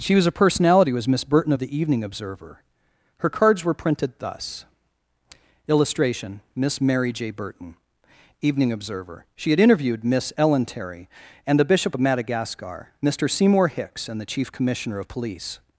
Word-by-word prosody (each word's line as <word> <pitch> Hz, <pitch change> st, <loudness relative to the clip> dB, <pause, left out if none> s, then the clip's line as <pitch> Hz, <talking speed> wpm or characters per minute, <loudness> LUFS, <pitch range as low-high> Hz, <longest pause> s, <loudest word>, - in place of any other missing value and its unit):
She 195 Hz, -, +2 dB
was 195 Hz, -2 st, +5 dB
a 170 Hz, -, +3 dB
personality, 185 Hz, -3 st, +5 dB
was 125 Hz, 0 st, -3 dB
Miss 130 Hz, -1 st, +2 dB
Burton 150 Hz, +1 st, +2 dB
of 140 Hz, -, +2 dB
the 130 Hz, +2 st, -6 dB
Evening 145 Hz, -9 st, 0 dB
Observer. 100 Hz, -2 st, -12 dB, 0.6 s
Her -, -, -1 dB
cards 215 Hz, -5 st, +3 dB
were 165 Hz, -, +2 dB
printed 150 Hz, -5 st, -2 dB
thus: -, -, -9 dB, 1.0 s
Illustration: 125 Hz, -9 st, 0 dB, 0.2 s
Miss 135 Hz, +2 st, -2 dB
MARY 130 Hz, -2 st, +1 dB
J. 115 Hz, -1 st, -7 dB
BURTON. 95 Hz, -5 st, -12 dB, 0.7 s
Evening 140 Hz, -4 st, +1 dB
Observer. 95 Hz, -6 st, -9 dB
She 160 Hz, -, -3 dB
had 155 Hz, -, +3 dB
interviewed 135 Hz, -, +4 dB
Miss 130 Hz, +1 st, 0 dB
Ellen 150 Hz, -5 st, +3 dB
Terry 90 Hz, -4 st, -12 dB, 0.4 s
and 145 Hz, +1 st, +3 dB
the 145 Hz, -, +5 dB
Bishop 190 Hz, -1 st, +1 dB
of 130 Hz, -, -4 dB
Madagascar, 120 Hz, -4 st, -3 dB
Mister 145 Hz, +1 st, 0 dB
Seymour 195 Hz, +3 st, +4 dB
Hicks 125 Hz, -, -8 dB
and 110 Hz, -1 st, -8 dB
the 105 Hz, -, -11 dB
Chief 130 Hz, -2 st, -5 dB
Commissioner 125 Hz, -5 st, -3 dB
of 95 Hz, -, -9 dB
Police. 115 Hz, -8 st, -8 dB
130 Hz, 165 wpm, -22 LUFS, 115-155 Hz, 1.0 s, was